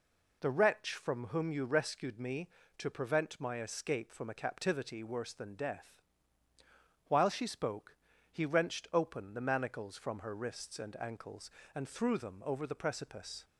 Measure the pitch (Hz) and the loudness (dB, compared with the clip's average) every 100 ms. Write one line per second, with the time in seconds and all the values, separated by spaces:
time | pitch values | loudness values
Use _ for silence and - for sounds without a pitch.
0 | _ _ _ _ 147 135 214 - - - | _ _ _ _ 0 8 6 6 -6 -4
1 | - 123 117 156 160 147 127 151 - - | -2 -2 0 0 0 0 4 4 4 -4
2 | 139 113 127 135 175 - - - 139 - | -6 -4 -4 -4 -6 -14 -20 -6 -6 -2
3 | 123 156 160 - 127 120 110 - - 131 | 2 2 2 -4 -4 -4 -4 -6 0 0
4 | 113 - 117 107 127 - 190 147 127 113 | -2 -8 -6 -2 -4 0 0 0 -4 -8
5 | 110 123 113 - 104 101 139 95 - - | -4 -4 -4 -8 -10 -4 -4 -4 -12 -20
6 | _ _ _ _ _ _ - - _ _ | _ _ _ _ _ _ -20 -20 _ _
7 | _ 143 190 - 233 - 123 104 - _ | _ 6 6 4 -4 -2 -2 -2 -10 _
8 | _ _ _ - 156 165 170 - - 170 | _ _ _ -2 4 4 4 -4 2 2
9 | 160 123 98 110 127 135 123 - 101 - | 2 -4 -6 -2 2 2 0 -4 -8 -6
10 | - 107 110 104 120 - - - 104 - | -6 -4 -6 -4 -4 -6 -10 -8 -8 -6
11 | 117 113 - 104 - - - 147 135 - | -6 -6 -10 -12 -14 -18 -10 -8 -6 0
12 | 240 220 110 92 139 135 117 - 160 - | 2 2 -2 -6 -4 -2 -4 -2 -2 -2
13 | - 107 - - - | -10 -10 -12 -14 -14